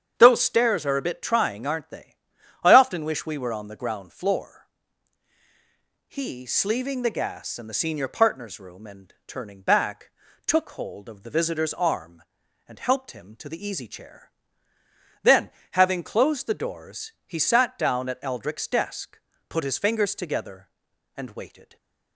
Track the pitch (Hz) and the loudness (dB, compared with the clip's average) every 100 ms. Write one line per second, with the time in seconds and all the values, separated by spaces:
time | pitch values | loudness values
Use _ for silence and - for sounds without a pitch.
0 | _ _ 240 240 - 226 240 190 143 139 | _ _ 8 8 0 2 2 0 0 -2
1 | 147 170 - 233 160 104 131 160 - 95 | -2 -6 -2 0 0 -2 -4 -4 -6 -16
2 | - _ _ _ - _ 175 240 - 175 | -16 _ _ _ -20 _ 8 8 8 -2
3 | 156 151 - 151 123 110 104 107 120 107 | -2 -4 -4 -4 -2 -4 -6 -6 -4 -4
4 | 92 - 190 160 - - _ _ _ _ | -8 -4 0 0 -4 -20 _ _ _ _
5 | _ _ _ _ _ _ _ _ _ _ | _ _ _ _ _ _ _ _ _ _
6 | _ - 262 123 131 - 196 240 254 262 | _ -8 -6 -8 -4 -2 0 -2 -2 -2
7 | 240 165 110 90 - - 110 110 165 156 | -2 -2 -4 -6 -12 -12 -8 -4 -4 -2
8 | 135 - 226 135 113 - 92 92 107 98 | -4 2 2 2 -14 -12 -14 -14 -16 -16
9 | 92 _ - 139 107 98 92 - 107 101 | -20 _ -12 -10 -10 -8 2 2 2 -8
10 | - _ _ _ - 311 - - 104 95 | -20 _ _ _ -2 -2 -2 -10 -8 -8
11 | 104 104 110 107 160 160 156 - 175 107 | -14 -14 -2 -2 0 -2 -4 0 -2 -2
12 | 82 85 _ _ _ _ - 110 - 262 | -8 -20 _ _ _ _ -20 -8 0 0
13 | - 110 92 117 147 160 202 170 117 - | 0 -18 -18 -14 -10 -8 -6 -8 -10 -14
14 | 82 - - _ _ _ _ _ _ _ | -16 -20 -20 _ _ _ _ _ _ _
15 | _ _ 220 254 98 _ _ 185 185 180 | _ _ 6 6 4 _ _ 4 4 4
16 | 170 208 294 285 - 151 127 85 82 104 | 0 2 2 0 -4 -4 -4 -6 -14 -14
17 | - _ _ 165 - 233 247 - 147 127 | -16 _ _ -4 2 2 2 0 0 0
18 | 127 123 139 123 127 156 - 240 120 - | -2 -4 -4 -4 -4 -6 -2 -2 -2 -8
19 | - _ _ _ _ 165 139 - 208 226 | -14 _ _ _ _ -4 -4 -2 -2 0
20 | 202 - 160 131 104 95 - _ _ _ | -2 -2 -4 -4 -6 -16 -20 _ _ _
21 | _ - 131 104 95 - - - _ _ | _ -12 -10 -10 -12 -14 -20 -20 _ _
22 | _ | _